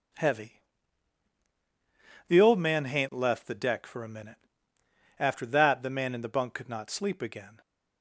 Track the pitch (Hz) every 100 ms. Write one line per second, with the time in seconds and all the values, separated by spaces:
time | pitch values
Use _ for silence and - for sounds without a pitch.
0 | _ - 156 110 107 _ _ _ _ _
1 | _ _ _ _ _ _ _ _ _ _
2 | - - _ 175 214 220 160 156 135 143
3 | 135 127 123 113 - 107 127 113 - 123
4 | 113 107 107 110 _ _ _ _ _ _
5 | _ _ 139 - 120 143 151 123 127 135
6 | 131 123 117 135 123 - 123 113 107 -
7 | 202 - 117 110 98 110 _ _ _ _